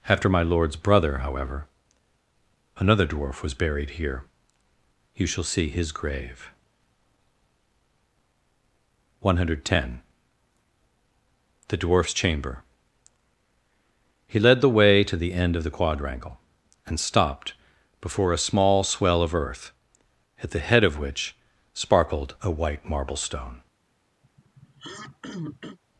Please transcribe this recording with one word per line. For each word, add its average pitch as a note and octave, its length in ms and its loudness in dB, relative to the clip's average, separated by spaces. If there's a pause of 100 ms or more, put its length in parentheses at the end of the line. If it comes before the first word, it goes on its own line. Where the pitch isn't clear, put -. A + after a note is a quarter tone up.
After G2+ 200 4
my F2+ 120 4
lord's E2 340 2
brother, D#2+ 440 2
however, C2+ 480 -8 (1080)
another G2 280 4
dwarf D2 380 -6
was D2 100 -6
buried D2 380 -4
here. C#2+ 320 -6 (920)
You F#2 120 0
shall E2 160 -4
see D#2+ 260 -2
his E2 220 -4
grave." C2 600 -10 (2750)
One F#2+ 180 2
hundred E2 260 -2
ten C2+ 380 -2 (1700)
THE - 100 -4
dwarf's F2 360 2
chamber C#2+ 500 -2 (1600)
He A2+ 120 0
led A#2+ 220 6
the C#3 80 6
way G#2 340 8
to G2 120 -2
the F2 180 -2
end F2 220 2
of E2+ 80 -2
the E2 60 -2
quadrangle C#2+ 720 -4 (480)
and D#2+ 120 -4
stopped - 540 0 (480)
before F#2 320 0
a E2 40 0
small G2 460 2
swell F2 380 2
of E2+ 140 -2
earth, C#2 360 -6 (680)
at - 80 -10
the - 100 -4
head A#2 240 4
of D#2 140 0
which C#2+ 380 -8 (380)
sparkled E2 680 0
a G2+ 80 -4
white D2+ 400 -6
marble C#2 280 -6
stone. B1 440 -10 (2500)